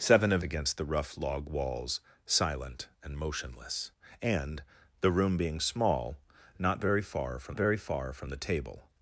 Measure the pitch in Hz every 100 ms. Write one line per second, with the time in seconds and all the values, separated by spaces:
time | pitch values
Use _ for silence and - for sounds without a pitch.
0 | - 110 104 95 82 78 71 - 73 76
1 | 73 - 71 71 73 71 65 60 62 -
2 | _ _ - - 85 67 65 64 - _
3 | 76 71 78 - 64 60 - - - _
4 | - - 117 92 69 73 - - - _
5 | 95 90 95 90 82 78 - 117 110 69
6 | 58 67 _ - - - 92 - 98 101
7 | 98 80 65 62 - - 107 107 - 76
8 | 65 65 67 67 - 82 62 50 - _